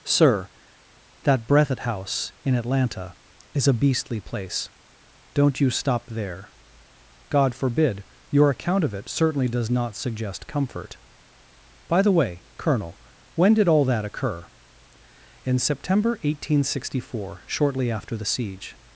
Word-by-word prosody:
"Sir, - - +4 0.8
that 130 -5 +3
Breathitt 145 -2 +4
House, 100 -5 -3
in 130 -2 +2
Atlanta, 120 -7 -1 0.4
is 140 -1 +2
a 140 - +7
beastly 120 -2 +1
place! 95 -2 -5 0.6
Don't 145 -1 +3
you 135 - +5
stop 125 -1 -1
there." 100 -4 -7 0.8
"God 135 -3 +3
forbid! 125 -4 0 0.3
Your 145 0 +6
account 175 +8 0
of 115 -9 -1
it 100 - -9
certainly 155 -5 +1
does 120 -2 -2
not 120 -3 -1
suggest 110 -2 -6
comfort. 140 -3 -5 0.9
By 175 +3 +4
the 205 0 +4
way, 120 - +1
Colonel, 110 - -2 0.4
when 190 +6 +6
did 215 -3 +4
all 155 -4 +6
that 120 -5 0
occur?" 105 -5 -5 1.0
"In 130 0 +2
September, 190 - +1
eighteen 150 0 +1
sixty 135 -1 -3
four, 100 -5 -9
shortly 135 -5 0
after 110 +1 -5
the 110 - -8
siege." 100 -4 -3
130 Hz, 135 wpm, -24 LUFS, 110-145 Hz, 1.0 s, a